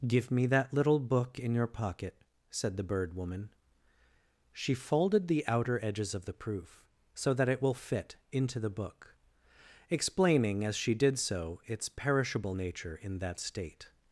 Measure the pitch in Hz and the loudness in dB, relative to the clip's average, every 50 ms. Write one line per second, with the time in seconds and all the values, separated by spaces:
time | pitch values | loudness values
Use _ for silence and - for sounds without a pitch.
0 | 131 120 120 123 113 - 131 123 127 123 135 135 135 - - 143 143 151 151 147 | 2 4 2 2 2 2 2 2 4 4 4 2 2 2 0 2 6 6 4 4
1 | 131 117 131 123 120 123 - - 123 117 120 120 120 117 - - 113 98 85 - | 4 2 2 2 2 0 -6 -6 -2 0 2 2 0 0 -2 -4 -4 -4 -2 -4
2 | 98 90 - _ _ _ _ _ _ _ - - - 107 92 101 95 90 101 95 | -8 -10 -10 _ _ _ _ _ _ _ -8 -4 -4 -2 -2 -2 -2 0 0 0
3 | 92 82 87 92 90 90 90 95 104 107 _ _ _ _ _ _ _ _ _ _ | 0 -2 -4 -6 -6 -6 -6 -8 -10 -12 _ _ _ _ _ _ _ _ _ _
4 | _ _ _ _ _ _ _ _ _ _ _ - - - 135 127 - - 151 151 | _ _ _ _ _ _ _ _ _ _ _ -8 -2 -2 -2 -2 0 0 2 2
5 | 180 196 202 208 180 170 165 151 - - 117 120 117 123 123 110 110 107 101 107 | 4 4 2 2 2 2 0 0 2 2 2 2 2 0 0 0 0 -2 -2 -2
6 | 107 95 - 98 90 - 95 _ - 113 104 95 85 - - - - _ _ _ | -4 -4 -4 -6 -6 -8 -12 _ -6 -6 -6 -6 -8 -10 -20 -20 -20 _ _ _
7 | _ _ _ - - 143 131 123 131 123 131 127 131 139 127 - - - 135 104 | _ _ _ -2 0 0 2 4 4 2 2 2 2 0 0 -2 -4 -4 -4 -4
8 | - - - - _ _ - 131 135 123 - 120 110 107 95 107 101 - - _ | -4 -8 -18 -20 _ _ -2 -2 -2 0 -2 -4 -4 -4 -4 -4 -6 -6 -8 _
9 | - - - _ _ _ _ _ _ _ _ - - - - - - _ 170 147 | -20 -20 -20 _ _ _ _ _ _ _ _ -20 -20 -20 -20 -20 -4 _ -2 -2
10 | - - - - 190 180 160 139 117 104 98 101 104 107 101 - - 123 113 113 | -2 -2 2 4 6 6 6 6 4 4 2 0 0 -2 -2 -2 0 0 2 4
11 | 139 139 135 127 - - 101 87 82 82 85 - _ - 113 107 - - _ - | 4 4 4 2 -2 -2 -2 -2 -2 -4 -8 -10 _ -8 -8 -6 -6 -10 _ -4
12 | - 143 139 135 127 127 - 117 101 98 92 95 92 90 87 - - 87 80 - | -2 2 2 2 0 0 -2 -4 -2 -2 -4 -2 -4 -4 -6 -6 -10 -10 -10 -8
13 | - 98 95 90 92 90 87 - - - - 104 90 78 - _ - - _ _ | -8 -6 -6 -4 -4 -6 -6 -6 -10 -8 -6 -6 -8 -8 -10 _ -20 -20 _ _
14 | _ _ | _ _